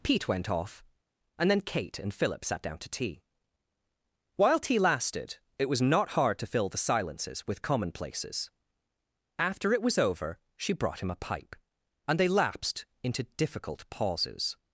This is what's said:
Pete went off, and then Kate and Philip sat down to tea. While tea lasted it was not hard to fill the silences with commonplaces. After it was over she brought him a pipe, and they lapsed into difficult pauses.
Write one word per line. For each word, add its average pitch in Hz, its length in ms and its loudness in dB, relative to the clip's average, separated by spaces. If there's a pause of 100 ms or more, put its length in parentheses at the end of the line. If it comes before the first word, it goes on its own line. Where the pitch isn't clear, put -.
Pete - 240 2
went 92 220 0
off, 92 340 -4 (540)
and 170 120 4
then 202 100 4
Kate - 380 -6
and 101 140 -4
Philip - 320 -2
sat 87 180 -4
down 76 160 -6
to - 100 -14
tea. 101 340 -6 (1160)
While 277 240 6
tea 240 180 2
lasted 151 600 2 (200)
it 135 100 0
was 127 140 2
not 160 280 4
hard 123 280 2
to - 80 -6
fill 104 240 0
the - 80 -6
silences 90 680 -2
with 101 140 -4
commonplaces. - 880 -4 (880)
After 190 340 0
it 226 100 2
was 233 160 2
over 87 400 0 (180)
she - 160 -2
brought - 300 -2
him 92 80 -2
a 87 60 -4
pipe, - 400 -8 (520)
and 160 100 2
they 185 100 4
lapsed - 580 0 (160)
into 123 220 -2 (120)
difficult - 540 -4
pauses. - 640 -2 (180)